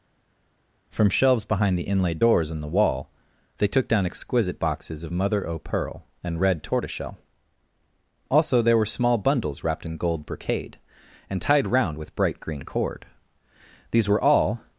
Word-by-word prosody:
From 105 - +3
shelves 125 +2 +3
behind 95 -4 +1
the 85 - -5
inlaid 90 -5 0
doors 85 -7 +3
in 80 -1 -5
the 75 - -6
wall, 75 -6 +1 0.5
they 105 - +3
took 130 +5 +1
down 100 -5 +2
exquisite 100 0 -1
boxes 80 0 -3
of 85 - -7
mother 100 +3 0
o' 80 0 -4
pearl - - -5 0.2
and 85 -1 -4
red 95 -5 +2
tortoiseshell. - - -4 1.1
Also 140 -4 +4
there 115 0 +5
were 110 -1 +2
small 120 +2 +2
bundles 105 - -1
wrapped 80 +1 -2
in 80 -1 -6
gold 80 -2 -2
brocade, - - -5 0.5
and 95 -2 -3
tied 145 +4 +3
round 95 -12 +1
with 75 - -10
bright - - 0
green 75 -3 -7
cord. - - -4 0.8
These 115 -2 +3
were 105 +1 +3
all 130 -6 +3
100 Hz, 160 wpm, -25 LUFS, 80-115 Hz, 1.1 s, there